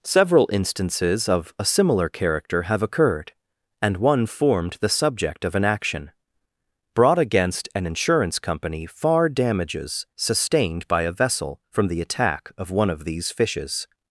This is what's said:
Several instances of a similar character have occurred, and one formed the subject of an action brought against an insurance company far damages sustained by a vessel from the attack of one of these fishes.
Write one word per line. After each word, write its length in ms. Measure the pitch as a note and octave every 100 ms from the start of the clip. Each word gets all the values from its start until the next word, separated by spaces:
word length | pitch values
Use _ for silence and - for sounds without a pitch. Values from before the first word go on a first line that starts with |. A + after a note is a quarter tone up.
Several 460 | - - F#3 E3+ -
instances 760 | G2+ F#2 - F#2 - F2 G#2+ -
of 240 | F2+ D#2+ -
a 60 |
similar 440 | G2+ - F#3+ G#2 E2
character 540 | - F2+ D#2 - F2
have 180 | F2 G#2+
occurred, 520 | A2 - D3 D2+ - _ _ _ _ _
and 140 | G#2 F#2
one 280 | B2+ C#3
formed 520 | A2+ - D3 G2 F2 -
the 100 | G#2
subject 560 | - D3+ A#2+ D#2+ D2
of 80 | F2+
an 100 | G2
action 480 | G2+ G#2+ - D2+ D2 _ _ _ _ _ _ _ _
brought 260 | - B2 F3
against 500 | B2+ G2+ F2+ - -
an 140 | G2 F2
insurance 500 | E2 - E3 F#2 -
company 480 | - D#2+ E2+ D#2+
far 440 | E2 - D#3 E3 E3
damages 760 | C3 B2 G2+ E2 D#2 C#2 - - -
sustained 680 | - A2+ - D#3+ F#2+ E2+ -
by 140 | E2+
a 80 | E2+
vessel 500 | F2+ B2+ - C#2+ C#2+ _
from 180 | - G2
the 140 | E2+
attack 500 | E2 - A2+ D2 - -
of 120 | F#2
one 200 | F#2+ G#2
of 160 | D#2
these 260 | D#2 E2 -
fishes. 560 | - A2+ - - - - _ _